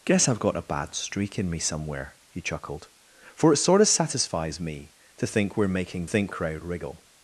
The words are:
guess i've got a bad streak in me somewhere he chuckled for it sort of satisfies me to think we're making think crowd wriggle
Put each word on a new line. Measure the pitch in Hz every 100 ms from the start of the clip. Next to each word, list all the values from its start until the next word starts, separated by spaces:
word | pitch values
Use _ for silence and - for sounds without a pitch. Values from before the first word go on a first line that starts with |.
guess | - 180 -
i've | 113
got | 101
a | -
bad | - 71 76
streak | - - 98 101 -
in | 92
me | 82
somewhere | - 78 78 69 65 - _
he | 90
chuckled | - 80 - 73 - _ _ - -
for | - 156
it | 147
sort | - 190
of | 208
satisfies | - 160 131 - 85 80 78
me | 82 73 73 _ - -
to | 123
think | 110 98 113
we're | 98
making | 92 87 90
think | 85 107 98
crowd | - 82 78
wriggle | 85 87 71 - _ _